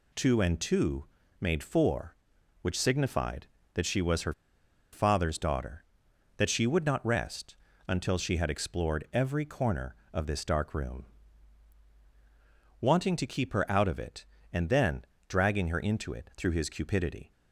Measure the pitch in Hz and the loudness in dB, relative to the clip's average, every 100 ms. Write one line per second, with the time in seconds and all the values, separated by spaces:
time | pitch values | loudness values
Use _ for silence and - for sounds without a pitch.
0 | _ - 135 117 90 82 - 190 98 69 | _ 0 2 4 4 2 0 0 0 -2
1 | - _ _ _ 95 78 - 165 139 64 | -10 _ _ _ -2 -2 0 2 2 0
2 | - _ _ _ _ _ 92 - - 135 | -8 _ _ _ _ _ -4 0 0 0
3 | 135 - 60 62 - _ _ - 87 98 | 0 -2 -4 -6 -16 _ _ -4 -2 0
4 | 85 82 - - _ _ _ _ _ - | 2 2 0 -8 _ _ _ _ _ 0
5 | 107 101 82 80 80 67 - - _ _ | 2 4 2 0 -2 -2 -4 -14 _ _
6 | _ _ _ - 104 - 117 175 147 135 | _ _ _ -2 0 2 2 2 0 -2
7 | 110 113 55 - - - _ _ - 92 | 0 -2 -2 -10 -14 -20 _ _ -2 -2
8 | - 90 - 85 82 76 - 87 82 78 | 0 -2 0 0 0 -2 -4 -2 0 -2
9 | - 120 131 147 147 - 120 82 65 - | -2 -2 -2 -4 -6 -2 -2 -2 -6 -12
10 | _ - 78 71 - 76 73 78 64 64 | _ -6 -4 -6 0 -2 0 -4 -6 -8
11 | - - - - - - - - - - | -14 -20 -20 -20 -20 -20 -20 -20 -20 -20
12 | - _ _ - _ _ _ - 117 175 | -20 _ _ -20 _ _ _ -2 2 4
13 | 190 175 123 - 127 107 - 98 98 78 | 2 -2 -2 -4 -2 0 2 2 2 0
14 | 57 - - - - 87 82 135 107 65 | -8 -14 -20 -20 -6 -2 2 4 4 0
15 | - _ _ 95 98 101 85 85 101 107 | -8 _ _ 2 4 2 0 0 0 -2
16 | - 58 - - 95 82 73 - - 101 | -4 -10 -12 -4 0 0 -2 -4 -2 0
17 | 85 - - _ _ | -2 -6 -18 _ _